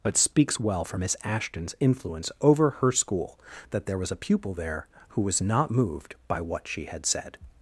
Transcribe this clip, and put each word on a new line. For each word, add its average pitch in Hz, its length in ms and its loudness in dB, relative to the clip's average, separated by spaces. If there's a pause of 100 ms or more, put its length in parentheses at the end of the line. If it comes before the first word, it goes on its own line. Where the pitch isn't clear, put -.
It 101 140 0
speaks - 420 4
well 101 240 0
for - 140 -6
Miss 92 300 -2
Ashton's 107 560 -4
influence 127 500 0 (100)
over 147 300 6
her 127 200 2
school - 480 -2 (320)
that 104 140 -4
there 95 140 -2
was 92 120 -4
a 90 60 -4
pupil 104 380 0
there 80 320 -6 (240)
who 113 120 0
was 98 200 0
not 110 300 2
moved 98 420 0 (140)
by 73 120 -2
what 85 280 -6
she 78 180 -8
had 80 180 -10
said. - 340 -4 (240)